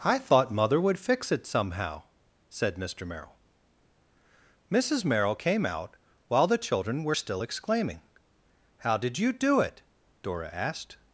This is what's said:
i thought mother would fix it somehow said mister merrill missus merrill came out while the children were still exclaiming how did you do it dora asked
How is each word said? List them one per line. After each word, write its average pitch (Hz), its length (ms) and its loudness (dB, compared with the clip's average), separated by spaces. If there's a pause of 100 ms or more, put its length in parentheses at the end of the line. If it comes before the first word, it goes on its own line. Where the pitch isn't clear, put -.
i 220 140 2
thought 135 340 4
mother 110 300 4
would 190 160 2
fix - 340 -2
it 151 140 0
somehow 92 580 -2 (460)
said 101 260 -2
mister 92 300 -8
merrill 82 320 -12 (1300)
missus 254 380 0
merrill 107 300 4
came 190 320 0
out 85 320 -6 (320)
while 139 180 4
the 226 100 2
children 117 460 -2
were 151 140 -2
still 98 280 -4
exclaiming 123 600 -4 (800)
how 110 180 0
did 123 220 -2
you 240 120 2
do 262 300 2
it - 220 -4 (380)
dora 85 320 -6
asked 110 440 -6 (160)